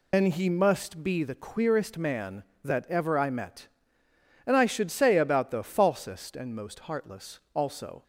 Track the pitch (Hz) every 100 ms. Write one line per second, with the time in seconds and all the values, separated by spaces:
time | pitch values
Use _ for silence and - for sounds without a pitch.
0 | _ 190 196 160 185 175 202 190 - 165
1 | 170 180 135 127 - 214 226 220 - 165
2 | 160 123 98 98 - _ 139 127 - 175
3 | 160 151 139 123 90 - - _ _ _
4 | _ _ _ _ - 262 247 - 185 -
5 | 269 180 147 139 123 117 101 - 190 131
6 | - 95 - 123 127 110 104 - - 151
7 | - 95 - - _ 151 139 - 104 85